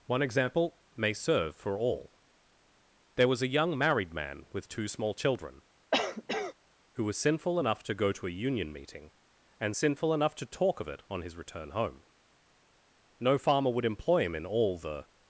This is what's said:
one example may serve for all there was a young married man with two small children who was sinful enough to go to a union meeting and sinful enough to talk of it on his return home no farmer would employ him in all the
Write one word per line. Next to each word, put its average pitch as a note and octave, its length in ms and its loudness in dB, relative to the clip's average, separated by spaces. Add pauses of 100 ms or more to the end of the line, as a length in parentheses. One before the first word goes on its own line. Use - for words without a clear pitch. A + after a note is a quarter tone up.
one B2+ 160 0
example C3+ 560 0 (180)
may G#2+ 180 2
serve G#2 420 2
for G2 220 -2
all A2 340 0 (1040)
there B2 120 6
was B2+ 140 2
a C3 60 2
young D3+ 300 0
married B2 360 2
man C#2+ 380 -6
with G2 160 -6
two G#2+ 200 -4
small G#2+ 260 -2
children D#2+ 480 -4 (1300)
who A2+ 120 -2
was G#2 120 -2
sinful E3 420 0
enough A#2+ 260 0
to A2+ 100 -6
go G2 180 2
to G2 160 -6
a F2+ 100 -6
union G#2 340 -2
meeting D2 400 -14 (480)
and G#2+ 180 -2
sinful D#3 400 2
enough D3+ 220 2
to C3 100 -8
talk - 340 0
of D2+ 80 -6
it C#2+ 220 -10
on F2+ 120 -4
his E2 140 -8
return D#2 340 -10
home E2+ 320 -4 (1160)
no B2+ 180 4
farmer C#3 340 4
would A#2+ 140 0
employ A#2 400 2
him E2 100 -2
in D#2+ 120 -6
all G2 320 2
the D2+ 320 -8 (180)